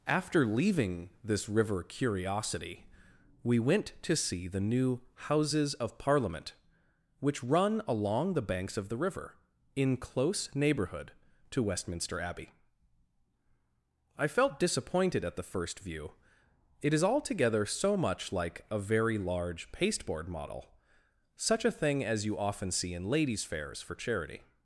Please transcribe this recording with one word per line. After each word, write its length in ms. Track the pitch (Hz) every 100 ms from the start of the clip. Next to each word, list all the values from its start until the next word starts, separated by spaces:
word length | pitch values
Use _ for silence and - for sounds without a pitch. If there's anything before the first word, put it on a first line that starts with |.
| -
After 400 | 160 - 175 117
leaving 640 | 110 196 180 101 87 87 -
this 240 | 104 104 -
river 360 | 104 107 95
curiosity, 1040 | 87 - 127 98 90 101 - 82 85 90 - - - - - -
we 160 | 117 120
went 340 | 120 110 - -
to 140 | -
see 320 | 156 - 90 90
the 120 | 95
new 420 | 101 123 131 123 -
Houses 640 | - - 151 151 151 147
of 240 | - 117 -
Parliament, 540 | - 143 104 80 - - _ _ _ _ _ _
which 240 | 139 143
run 400 | 123 160 202 220 -
along 460 | 110 101 110 180
the 80 | 165
banks 360 | 101 92 95 -
of 120 | 101
the 80 | 117
river, 400 | 180 - - - _ _ _
in 220 | - 135 127
close 580 | - - 147 208 -
neighborhood 580 | 135 147 147 90 76 71 - _ _ -
to 100 | -
Westminster 580 | 104 90 - 85 - 90
Abbey. 300 | 87 80 78 _ _ _ _ _ _ _ _ _ _ _ _ _ _ _ _ -
I 100 | 151
felt 320 | - 269 151
disappointed 640 | 175 - - 180 185 107
at 120 | 85
the 80 | -
first 360 | - 95 85 -
view, 340 | 92 80 73 - _ _ _ _ _ _
it 140 | 147
is 80 | 151
altogether 600 | 190 277 - 214 117 107 104
so 280 | - 196
much 360 | 202 120 90 -
like 340 | 95 87 - -
a 80 | 107
very 400 | 98 110 113 107
large 520 | 90 90 87 82 -
pasteboard 560 | - 190 214 - 80 85
model 460 | 80 71 50 - - _ _ _ _ _
such 280 | - - 226
a 80 | -
thing 320 | - 151 139
as 220 | 107 110
you 120 | 104 101
often 320 | 101 - 95
see 220 | 87 90
in 160 | 87 95
ladies' 360 | 156 147 104
fairs 360 | - 80 71 -
for 140 | -
charity. 480 | - - 107 71 53 - _